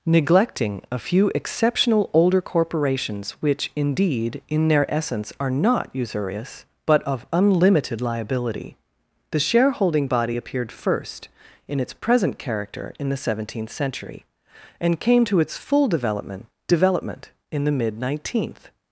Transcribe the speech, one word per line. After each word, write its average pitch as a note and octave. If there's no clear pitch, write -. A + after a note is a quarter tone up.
Neglecting E3
a B2+
few F#3
exceptional -
older F3+
corporations C#3+
which, C#3+
indeed, C#3
in D#3
their D3
essence B2
are C3
not F3+
usurious, G#2+
but D3+
of C3
unlimited F3+
liability, A#2+
the D3+
shareholding G3+
body A#2+
appeared A#2+
first, -
in C#3+
its -
present A3
character, A2
in C#3
the C#3
seventeenth A2
century, -
and E3+
came A#3+
to G3
its -
full C#4+
development A2
development F3
in C#3+
the D3+
mid A2+
nineteenth. C#3+